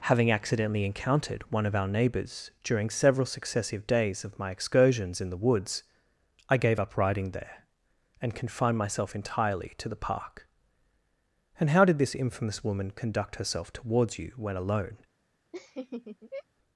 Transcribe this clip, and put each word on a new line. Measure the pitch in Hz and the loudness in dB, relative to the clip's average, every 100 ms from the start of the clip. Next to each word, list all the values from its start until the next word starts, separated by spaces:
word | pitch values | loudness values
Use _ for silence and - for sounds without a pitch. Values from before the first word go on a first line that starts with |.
"Having | - 123 117 | 4 4 6
accidentally | 107 - 113 107 107 | 2 2 0 0 0
encountered | 98 - - 143 - 107 - | -2 -2 0 0 0 -10 -4
one | 110 104 | 0 0
of | |
our | 101 95 | 0 0
neighbours | 104 123 101 - - - _ | 2 2 0 -6 -12 -16 _
during | - 113 110 | -2 0 0
several | - 143 131 123 | 4 4 4 -2
successive | - - 120 101 101 | -4 -4 -4 -4 -8
days | - 117 107 92 | 0 2 2 -2
of | 104 - | -10 -8
my | 98 | -8
excursions | 95 - 135 131 117 92 90 | -6 2 6 6 4 -4 -6
in | 92 | -6
the | 90 | 0
woods, | 117 110 - - _ _ _ _ _ _ - | 2 2 0 -10 _ _ _ _ _ _ -2
I | 135 | 2
gave | 117 107 | 2 2
up | 98 | 0
riding | - 95 101 95 | 2 2 2 -4
there, | - - - _ _ _ _ _ _ | -6 -12 -18 _ _ _ _ _ _
and | 123 | -6
confined | - 117 - 123 117 | -4 -8 0 0 2
myself | 101 - 101 | -2 -2 -4
entirely | 104 - - 107 92 - - | -6 -6 0 0 0 -6 -10
to | 113 | -8
the | 110 | -8
park." | - 104 - - - _ _ _ _ _ _ _ _ _ _ - | -4 -6 -6 -18 -20 _ _ _ _ _ _ _ _ _ _ 0
"And | 156 | 4
how | 170 | 8
did | 190 151 | 8 6
this | 135 | 2
infamous | - 127 - 110 - | 2 -4 -2 -4 -2
woman | 107 98 98 | -2 -2 -4
conduct | - 117 104 98 | -6 -2 -2 -4
herself | - 98 85 85 | -6 -4 -4 -6
towards | - 113 117 117 - | -10 0 2 2 -2
you | - 127 | -10 -8
when | 107 | -6
alone?" | 92 92 107 92 104 _ _ _ _ _ 370 - 269 254 247 214 214 220 539 _ _ _ | -2 0 0 -2 -10 _ _ _ _ _ -18 -14 -14 -10 -12 -14 -20 -14 -16 _ _ _